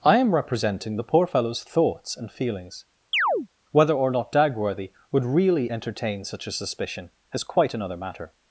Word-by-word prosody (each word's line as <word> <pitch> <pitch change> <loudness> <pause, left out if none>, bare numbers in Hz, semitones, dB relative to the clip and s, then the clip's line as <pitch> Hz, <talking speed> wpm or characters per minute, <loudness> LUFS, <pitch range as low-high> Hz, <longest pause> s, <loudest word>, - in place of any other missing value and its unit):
I 230 - +8
am 245 -5 +4
representing 110 - -1
the 115 - -3
poor 160 +10 +4
fellow's 115 -8 0
thoughts 165 0 0
and 115 -4 -11
feelings. 100 -9 -6 0.8
Whether 155 +1 +6
or 130 -2 +2
not 125 -2 -2
Dagworthy 105 -10 +1 0.2
would 135 -2 +3
really 150 -2 +3
entertain 115 -3 -5
such - - -8
a - - -6
suspicion - - -5 0.2
is - - -2
quite - - +2
another 95 -6 -5
matter. 95 -1 -10
120 Hz, 160 wpm, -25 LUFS, 105-150 Hz, 0.8 s, I